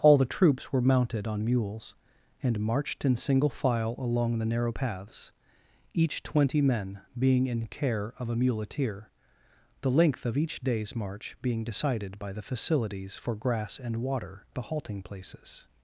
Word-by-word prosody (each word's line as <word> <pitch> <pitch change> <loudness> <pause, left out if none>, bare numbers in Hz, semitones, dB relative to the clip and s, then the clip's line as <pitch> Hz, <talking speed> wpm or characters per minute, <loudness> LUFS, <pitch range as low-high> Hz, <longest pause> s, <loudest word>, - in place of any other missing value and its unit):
All 150 -1 +11
the 135 - +4
troops 140 0 +3
were 130 - +4
mounted 125 -4 +3
on 105 0 -2
mules, 110 -2 -1 0.5
and 115 -4 +1
marched 115 +8 -1
in 130 -2 +5
single 135 +4 +3
file 115 -4 0
along 120 -2 +1
the 110 - 0
narrow 120 +1 +1
paths, 110 -4 -5 0.6
each 165 -2 +1
twenty 145 -1 +3
men 100 -8 +1 0.2
being 130 0 +4
in 115 -2 -2
care 115 -3 -2
of 125 -2 -4
a 120 - -1
muleteer, 110 -2 -1 0.7
the 135 - +1
length 150 0 +4
of 120 +2 0
each 155 +1 -1
day's 115 -5 -1
march 105 -1 -6
being 115 -3 -1
decided 110 -3 -1
by 100 -1 -7
the 105 +2 -7
facilities 110 -6 0
for 120 - -3
grass 110 0 -2
and 120 -3 -4
water 115 -5 -4
the 125 - -4
halting 115 -11 -5
places. 95 0 -11
120 Hz, 165 wpm, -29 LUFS, 110-130 Hz, 0.7 s, All